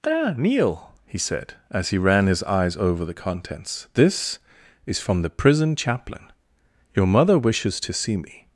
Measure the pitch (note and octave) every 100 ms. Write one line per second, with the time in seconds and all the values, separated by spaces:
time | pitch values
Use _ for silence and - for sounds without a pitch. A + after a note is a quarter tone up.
0 | D#4 D#4+ C#4 B2+ F3 C4+ B2 D#2+ - -
1 | _ - - C2+ - - _ F#2+ F2 G2
2 | F#2 G2 G2 F2 - F#2+ F2+ F2 F#2 E2+
3 | E2+ E2+ F#2+ F2 - D#2 E2+ - - -
4 | E3 - - - _ _ - _ - G2
5 | - F2+ E2 - - D3+ D#3 D3+ - B2
6 | - - - _ _ _ _ _ _ -
7 | F#2+ G#2+ F3 F3+ A#2 G#2 G#2 - - F2
8 | - G2+ D2 - _